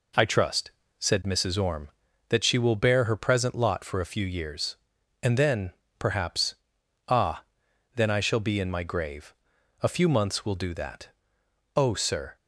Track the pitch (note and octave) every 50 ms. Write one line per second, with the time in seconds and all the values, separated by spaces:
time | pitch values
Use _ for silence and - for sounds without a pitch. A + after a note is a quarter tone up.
0 | _ _ - B2+ A2+ - - A#2+ F#2 C#2+ - - - - _ _ _ _ _ _
1 | - - A2 F#2+ F#2+ G2 F#2 - - G2 F2 G2+ G2 F2+ E2 D#2 D2+ D2+ _ _
2 | _ _ _ _ _ _ - A2+ - - - B2 A#2 A#2 A2+ G#2 - B2+ B2 C3
3 | B2 G#2+ A2+ - - - B2+ B2 A#2+ B2 - A#2+ A#2+ G#2+ F#2 - - - - F#2+
4 | F2 - - G#2+ G2 F#2 F2+ F2 D#2+ D#2 - - - - - _ _ _ _ _
5 | _ _ _ _ - B2 A#2+ A2+ D3 D3+ B2+ G#2+ F#2+ F2+ _ _ _ _ _ _
6 | - A2 F#2 G#2 F2 E2+ _ - - - - _ _ _ _ _ _ _ _ _
7 | _ - B2+ A#2+ G2+ E2 D#2 - _ _ _ _ _ _ _ _ _ _ _ -
8 | A2 G#2+ G#2 G#2 G2+ - - A#2 G2+ G#2+ G#2 G2+ F#2+ F#2 F2+ F2 F2+ E2+ - F2
9 | D#2+ D2 C#2+ D2 - - _ _ _ _ _ _ _ _ _ _ - A#2 - -
10 | F3+ E3+ C#3+ A2 G#2 G2 - - - G#2+ G2 F2 F#2+ F2+ E2+ D#2+ D2 C2+ A#1+ -
11 | - - _ _ _ _ _ _ _ _ _ _ _ _ _ D3 C#3 B2 G2+ -
12 | - - - D#2 C#2 - - _ _